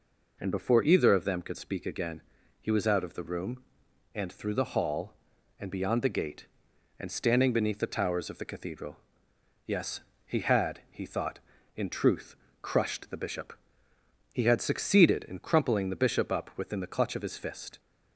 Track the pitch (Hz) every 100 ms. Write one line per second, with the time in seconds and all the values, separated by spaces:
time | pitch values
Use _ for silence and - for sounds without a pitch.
0 | _ _ _ _ 101 95 - 120 147 175
1 | 123 98 95 90 87 90 - 95 95 87
2 | 85 80 - _ _ _ - 107 104 101
3 | 87 - 82 87 95 127 _ _ _ _
4 | _ 107 92 - 104 104 131 113 82 76
5 | 101 _ _ _ _ _ 101 95 95 117
6 | 120 98 78 - - _ _ _ _ _
7 | 98 - 120 123 131 113 107 104 113 -
8 | 95 87 82 92 90 - - 78 76 -
9 | _ _ _ _ _ _ - 98 - -
10 | _ _ _ 117 - 120 85 78 _ -
11 | 98 104 78 - _ _ _ - 98 -
12 | 131 90 - - _ _ - - 98 -
13 | - 85 85 - - - _ _ _ _
14 | _ _ _ - 113 120 - - - 202
15 | 147 85 - 92 - 160 139 104 95 90
16 | 127 - 107 90 - - 95 101 92 -
17 | 123 107 92 - 78 - - - _ _
18 | _